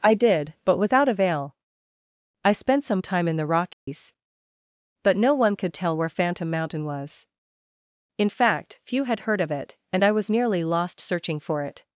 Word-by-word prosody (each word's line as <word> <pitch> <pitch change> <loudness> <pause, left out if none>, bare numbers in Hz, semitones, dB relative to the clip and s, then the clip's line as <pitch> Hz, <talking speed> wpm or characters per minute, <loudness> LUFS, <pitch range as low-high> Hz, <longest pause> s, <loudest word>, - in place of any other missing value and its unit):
"I 215 +1 +7
did, 175 -9 +2
but 185 - +4
without 255 +8 +4
avail. 170 - 0 0.9
I 200 +1 +6
spent 265 +6 +1
some 205 -8 -1
time 180 -2 -1
in 165 - 0
the 155 -1 -2
Rockies, 165 -3 -3 0.9
but 195 -2 +4
no 250 +7 +5
one 225 -7 +3
could 185 -4 -4
tell 165 +1 -1
where 165 0 -1
Phantom 175 0 -2
Mountain 160 -1 -3
was; 145 0 -8 0.9
in 205 -1 +2
fact, 235 +1 +1
few 265 +2 -2
had 230 -5 -2
heard 215 -3 0
of 160 -3 -2
it, 145 -2 -7 0.2
and 185 +1 +3
I 200 - +7
was 215 -1 0
nearly 220 -5 +1
lost 170 +2 -1
searching 170 -3 -2
for 150 -1 -3
it. 140 - -9
180 Hz, 180 wpm, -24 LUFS, 160-215 Hz, 0.9 s, I